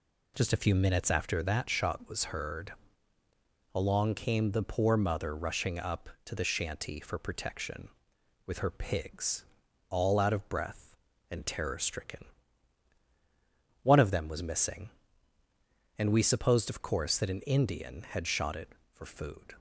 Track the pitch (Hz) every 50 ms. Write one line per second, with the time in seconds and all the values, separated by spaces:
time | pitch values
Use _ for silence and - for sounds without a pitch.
0 | _ _ _ _ _ _ _ - 120 - - - - 107 98 92 95 95 92 87
1 | - 98 85 76 - - - 85 82 95 104 120 131 - - - 101 87 78 -
2 | - - 82 - - - - 80 73 76 80 82 87 - - - - _ _ _
3 | _ _ _ _ _ _ _ _ _ _ _ _ _ _ _ 98 95 98 98 101
4 | 104 110 104 - - 117 113 110 110 104 98 110 98 - - - 110 110 113 110
5 | 101 87 80 80 85 78 76 78 82 82 - - - 98 85 85 87 90 85 -
6 | - - - _ _ - - 98 90 - - - 87 80 76 - - - 76 76
7 | - - - - - - 90 - - - - - - - - - - - - _
8 | _ _ _ _ _ _ _ _ _ - 85 - - 90 - - - - - 85
9 | - - - - - - - - - - - _ _ _ _ _ _ _ 95 90
10 | 90 95 101 104 98 104 107 98 - - - 78 82 - - - - - - _
11 | _ _ _ _ _ _ 90 78 - - - - 78 69 65 - - - - -
12 | - - - - - - - _ _ _ _ _ _ _ _ _ _ _ _ _
13 | _ _ _ _ _ _ _ _ _ _ _ _ _ _ _ _ _ 123 143 147
14 | 123 98 92 85 78 78 80 78 85 82 78 - - - - - 92 110 - _
15 | _ _ _ _ _ _ _ _ _ _ _ _ _ _ _ _ _ _ _ -
16 | 107 104 104 113 107 - - 113 - 131 123 117 - - - - - - 110 90
17 | 76 - - - - 92 95 98 - - 131 139 135 - 82 73 - 64 64 71
18 | 69 - - 92 82 - - - 78 76 82 82 - - - _ _ _ _ -
19 | 80 - - - 82 71 - - - - - -